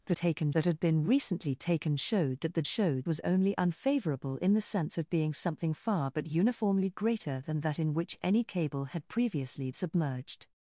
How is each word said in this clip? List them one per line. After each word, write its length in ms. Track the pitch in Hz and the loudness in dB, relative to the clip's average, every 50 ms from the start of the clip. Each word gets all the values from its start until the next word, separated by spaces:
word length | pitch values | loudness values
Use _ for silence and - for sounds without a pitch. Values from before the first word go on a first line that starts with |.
| _ | _
The 100 | - | -2
taken 400 | 175 - - 175 160 - 156 147 | -2 0 2 0 0 2 0 2
that 140 | 143 160 151 | 2 2 2
had 120 | 175 165 - | 2 0 2
been 260 | - 165 160 156 151 | 2 2 4 4 4
recently 520 | 175 254 277 - - 185 - - 147 135 | 4 2 2 2 0 -2 -2 -2 -4 -4
taken 400 | - - 175 170 151 - 156 147 | -2 0 0 0 0 2 0 0
showed 460 | 143 - - 226 202 160 131 127 135 | 0 0 0 2 2 2 0 0 -2
that 120 | - 165 - | -4 -2 -2
the 80 | 165 | 0
showed 460 | 151 - - - 208 170 139 127 131 | -2 0 0 2 2 2 2 0 0
was 160 | 175 160 151 - | -2 -4 -2 0
only 320 | 175 185 185 190 196 196 | 2 2 4 4 2 2
unfavorable 800 | - 180 175 165 - - 269 285 277 - 165 139 131 - 135 135 | 2 0 0 -2 0 0 0 0 2 0 -2 -2 -2 -2 -6 -4
in 140 | - 175 185 | 0 2 2
the 80 | 208 220 | 2 2
sense 380 | - - - 190 156 156 - | 2 0 -2 -2 -2 0 -2
of 100 | 170 156 | -4 -4
being 240 | _ 175 165 156 156 | _ 0 0 0 0
something 400 | 147 - - 175 156 - - 160 | -2 -2 -2 -2 -2 0 -2 -2
far 400 | 156 - - 233 208 170 139 135 | -2 -2 -2 0 0 0 0 0
but 160 | - 151 156 | -2 -4 -4
uniformly 640 | 156 147 165 190 240 240 - 226 202 196 196 190 196 | 0 0 2 2 2 2 0 0 2 2 2 0 -2
greater 520 | 185 - 202 226 233 214 - 151 135 131 139 | -2 -2 0 0 0 0 -2 -4 -4 -4 -2
than 160 | - 156 151 | -2 -2 0
that 180 | 151 156 147 - | 0 0 0 0
in 140 | 160 156 147 | 0 0 0
which 240 | 160 170 - - _ | -2 -2 -4 -8 _
any 220 | - 180 202 233 226 | 0 2 2 2 0
cable 420 | - - 180 160 143 - 139 139 | 0 -2 -2 -2 -2 -2 -4 -4
had 220 | 139 - 170 - | -4 -6 -8 -8
previously 640 | _ - 233 247 233 - 143 131 131 - - 135 131 | _ -2 0 0 0 0 -2 -4 -4 -4 -4 -4 -4
submerged. 760 | 127 - 185 165 - 175 160 139 131 127 131 - - _ - _ _ _ _ | -4 -4 -4 0 0 0 0 0 -2 -4 -8 -10 -12 _ -16 _ _ _ _